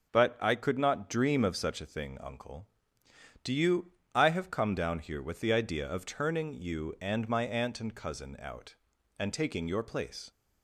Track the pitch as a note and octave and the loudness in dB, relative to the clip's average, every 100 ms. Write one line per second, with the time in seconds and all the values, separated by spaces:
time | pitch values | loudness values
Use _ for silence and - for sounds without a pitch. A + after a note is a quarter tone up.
0 | _ A#2+ B2 - G#2+ A#2 C#3+ B2+ C#3+ A2+ | _ 6 6 4 0 2 0 2 2 2
1 | G2 A#2 C3+ C#3+ G2+ E2+ E2+ - D2+ - | 0 2 4 4 2 2 -4 -4 -8 -8
2 | C#2 C2+ C2+ C2+ C2 C#2+ G2 _ _ _ | -8 -10 -12 -14 -14 -14 -16 _ _ _
3 | _ - - - - C3+ E3+ F3+ - _ | _ -20 -20 -12 -4 2 4 2 0 _
4 | _ A#2+ D3+ E3+ F#3 - G#2+ F2+ E2+ E2 | _ 6 6 6 -4 0 0 2 0 0
5 | D#2 D2 C2+ E2+ A2 A2+ A2 D#2 C#2 F2+ | -4 -6 -6 -2 2 2 2 -2 -2 -4
6 | - - D3+ E3 D#3 C3+ F2 D#2+ D#2 - | -6 -4 -2 -2 -4 -6 -4 -2 -4 -6
7 | F#2+ A2 A2 A#2 A#2+ A#2 B2 A#2 A2+ - | -2 -2 0 0 0 -2 -2 -4 -8 -6
8 | E2 C#2 C2+ C2+ C#2 A#1+ - - _ _ | -8 -6 -10 -10 -10 -10 -14 -20 _ _
9 | _ - G2+ - D#3 F#2 E2 G2 A#2 C#3 | _ -6 -4 -2 -2 -2 -2 -2 -2 -6
10 | F2 - - _ _ _ | -6 -10 -16 _ _ _